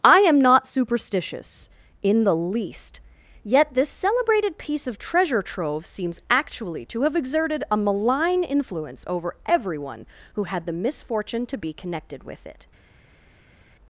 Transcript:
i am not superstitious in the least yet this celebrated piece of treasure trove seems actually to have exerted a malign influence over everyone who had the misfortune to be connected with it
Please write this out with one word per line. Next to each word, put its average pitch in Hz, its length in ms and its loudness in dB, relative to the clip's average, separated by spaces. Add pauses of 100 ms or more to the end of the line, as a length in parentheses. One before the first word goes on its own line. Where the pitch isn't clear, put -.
i 311 180 8
am 302 200 6
not 254 240 6
superstitious - 1040 -4 (320)
in 214 220 4
the 196 120 4
least 180 640 -4 (420)
yet 269 320 2
this 269 140 2
celebrated 427 680 0
piece - 300 -4
of 226 100 -6
treasure 294 460 0
trove 156 420 -4
seems 175 420 -6
actually 180 600 -2
to 233 160 -2
have 285 120 0
exerted 302 540 -2
a 214 80 2
malign 247 680 0
influence 165 640 -4
over 175 300 -4 (100)
everyone 151 640 -2 (260)
who 208 100 -4
had 170 200 -6
the 170 80 -4
misfortune 226 760 -4
to 233 100 -6
be 165 160 -6
connected 165 500 -10
with - 220 -14
it - 200 -18 (1300)